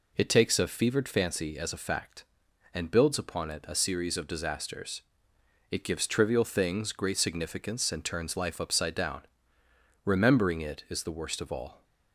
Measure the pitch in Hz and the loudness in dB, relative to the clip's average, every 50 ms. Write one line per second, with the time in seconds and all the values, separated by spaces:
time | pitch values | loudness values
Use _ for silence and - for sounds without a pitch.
0 | _ _ _ - 104 - - 117 117 - - - 90 80 - - 117 120 123 139 | _ _ _ -2 0 6 6 6 6 6 4 0 0 0 0 0 0 2 2 0
1 | 135 - - 104 92 87 - - 82 76 - - - - - - - - 80 - | -4 0 0 0 0 0 -2 -4 -6 -6 -6 -6 -6 -6 -8 -8 -6 -4 -4 -4
2 | - - _ - - _ _ _ _ _ _ _ _ - - 90 87 80 - 113 | -6 -10 _ -20 -20 _ _ _ _ _ _ _ _ -8 -6 -6 -4 4 6 6
3 | 135 151 147 - - - - 87 80 76 76 73 - - 78 - - - 92 87 | 6 6 4 -2 -6 -6 -6 -6 -4 -4 -8 -10 -10 -6 -2 -2 0 0 0 -2
4 | 87 87 78 90 78 73 85 78 80 78 76 73 - - - - - - - - | -2 -2 -2 -4 -4 -6 -6 -4 -4 -4 -4 -4 -6 -10 -10 -10 -10 -10 -12 -12
5 | _ _ _ _ _ _ _ _ _ _ _ _ _ _ - 95 _ - 90 78 | _ _ _ _ _ _ _ _ _ _ _ _ _ _ -8 -6 _ -4 -2 -2
6 | - - - - 107 104 120 117 113 - - 104 92 87 90 104 110 101 - - | -2 0 4 4 4 6 4 2 2 2 2 0 0 2 0 -2 -4 -4 -4 -2
7 | 98 95 98 - - - 78 85 82 - - 95 - 101 110 127 - - 85 80 | -2 -2 0 0 0 0 0 -4 -6 -4 -6 -8 -6 -6 -4 -2 -2 -2 -2 -4
8 | - - - 85 82 78 - 92 90 85 - - 85 - - - 90 85 82 - | -6 -4 -4 -4 -4 -4 -4 -2 -2 -4 -2 -6 -4 0 0 0 0 0 -2 -2
9 | 90 78 69 71 - _ _ _ _ _ _ _ _ _ _ _ _ _ _ _ | -2 -2 -4 -8 -12 _ _ _ _ _ _ _ _ _ _ _ _ _ _ _
10 | _ 98 98 92 101 120 147 120 101 90 82 82 78 73 73 - - _ 87 - | _ 2 4 6 8 6 6 6 4 2 0 0 -4 -6 -8 -10 -10 _ -8 -6
11 | - 87 80 80 80 76 - - 82 - 78 65 62 69 - - _ _ _ _ | -6 -6 -6 -6 -6 -6 -6 -8 -6 -6 -6 -6 -6 -10 -14 -20 _ _ _ _
12 | _ _ | _ _